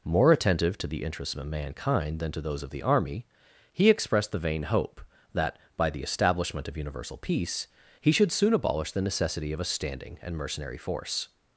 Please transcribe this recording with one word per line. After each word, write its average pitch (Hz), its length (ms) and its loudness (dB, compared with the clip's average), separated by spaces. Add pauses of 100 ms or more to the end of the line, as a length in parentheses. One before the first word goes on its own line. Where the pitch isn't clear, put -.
More 92 280 6
attentive 90 480 4
to - 80 -4
the 76 160 -4
interests - 320 -6
of 69 120 -6
mankind 78 720 -2
than 80 120 -2
to 78 100 -4
those 73 220 -4
of 69 80 -8
the 71 100 -6
army, 110 440 0 (460)
he 208 180 6
expressed 110 420 2
the 98 60 -2
vain 78 260 0
hope, - 380 0 (320)
that, 78 240 0 (180)
by 82 140 2
the - 120 -6
establishment 87 680 0
of 73 100 -8
universal 67 400 -8
peace, - 500 -4 (320)
he 156 120 4
should 196 200 4
soon 220 220 4
abolish 78 380 0
the 98 100 0
necessity 80 500 0
of 78 80 -4
a 90 60 -2
standing - 560 -6
and 85 160 -6
mercenary 69 400 -6
force. - 520 -6 (260)